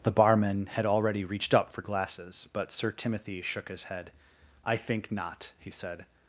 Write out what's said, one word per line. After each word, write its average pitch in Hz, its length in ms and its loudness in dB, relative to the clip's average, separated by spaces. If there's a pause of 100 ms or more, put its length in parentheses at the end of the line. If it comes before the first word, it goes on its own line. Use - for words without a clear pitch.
The - 80 4
barman 101 600 6
had 110 140 0
already 104 380 2
reached 95 300 0
up 107 160 6
for - 120 -10
glasses 92 680 -6
but 101 200 -6
Sir 110 200 -2
Timothy 104 500 -6
shook - 280 -8
his 92 140 -10
head. 90 280 -10 (540)
"I 113 100 2
think 110 340 -4
not," 87 500 -6
he 101 100 -12
said. 87 360 -10 (240)